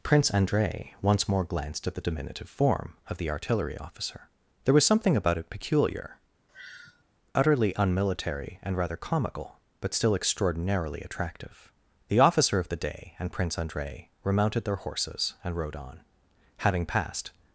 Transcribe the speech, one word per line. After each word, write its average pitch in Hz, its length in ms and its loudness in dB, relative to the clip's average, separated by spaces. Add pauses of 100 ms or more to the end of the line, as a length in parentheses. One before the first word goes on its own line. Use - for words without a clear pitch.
Prince 147 280 4
Andrei 101 720 0
once 101 260 4
more 98 160 2
glanced 80 440 -4
at - 80 -4
the - 60 -6
diminutive 76 480 -6
form - 460 0 (140)
of - 80 -4
the 80 120 -4
artillery 76 480 -2
officer. - 520 -12 (340)
There 139 120 4
was 147 120 8
something 208 300 4
about 87 200 2
it 82 120 -8
peculiar, - 720 -2 (1160)
utterly 131 420 4
unmilitary 92 840 0
and 95 120 -4
rather 85 220 -2
comical, - 640 -4 (200)
but - 140 -4
still 107 220 2
extraordinarily 87 880 -2
attractive. - 680 -10 (360)
The 104 120 4
officer 139 400 6
of 85 100 -4
the 87 60 -2
day - 440 -8
and 92 120 -4
Prince - 280 -2
Andrei 80 500 -6 (140)
remounted 104 420 2
their 101 120 -2
horses - 680 -6
and 87 120 -4
rode 78 200 -4
on. 67 260 -12 (560)
Having 92 300 2
passed - 440 -4 (240)